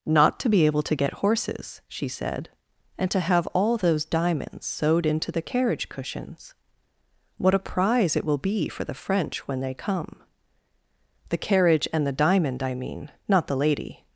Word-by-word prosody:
"Not 155 -1 +5
to 245 - 0
be 195 -7 +5
able 150 0 +3
to 155 - 0
get 140 -1 0
horses!" 220 +3 -1
she - - -5
said, - - -5 0.5
"and 185 0 -1
to 195 - +2
have 175 -1 +2
all 215 +6 +2
those 165 -7 +2
diamonds 165 -1 -2
sewed 160 +2 +1
into 155 0 0
the 165 - -2
carriage 250 +7 -1
cushions! - - -9 0.8
What 185 +1 +3
a 195 - +4
prize 195 0 +1
it - - 0
will 150 -2 +1
be 195 +3 -1
for - - -6
the - - -6
French 190 +5 -2
when 135 -2 -3
they 130 0 -3
come! 190 +7 -5 1.1
the - - 0
carriage 175 -6 +3
and 155 -2 +1
the 140 - 0
diamond, 150 -2 +2
I 130 -1 -1
mean; 130 +3 -8 0.2
not 190 -5 +3
the 140 - -1
lady!" 145 +2 -1
165 Hz, 180 wpm, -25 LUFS, 150-190 Hz, 1.1 s, Not